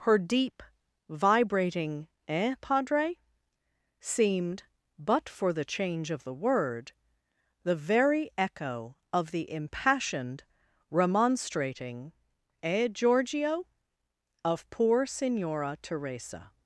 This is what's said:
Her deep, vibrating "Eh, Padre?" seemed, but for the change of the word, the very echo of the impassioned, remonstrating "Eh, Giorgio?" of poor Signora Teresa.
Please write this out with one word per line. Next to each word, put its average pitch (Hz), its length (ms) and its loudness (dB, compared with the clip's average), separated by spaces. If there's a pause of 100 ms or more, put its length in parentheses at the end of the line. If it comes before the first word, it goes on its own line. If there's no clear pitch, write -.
Her 214 120 6
deep, 233 460 0 (460)
vibrating 180 960 2 (200)
"Eh, 202 320 0
Padre?" 294 600 0 (800)
seemed, 190 640 0 (340)
but 214 320 0
for 180 240 -2
the 156 100 -2
change 165 460 -4
of 151 140 -6
the 131 100 -8
word, 143 600 -2 (680)
the 175 140 0
very 254 600 2
echo 131 640 -4 (160)
of 170 160 2
the 165 220 -4
impassioned, 151 920 -2 (460)
remonstrating 160 1200 0 (500)
"Eh, 202 240 0
Giorgio?" 269 800 0 (760)
of 165 280 -2
poor 233 340 2
Signora 160 760 -2
Teresa. 131 680 -8 (140)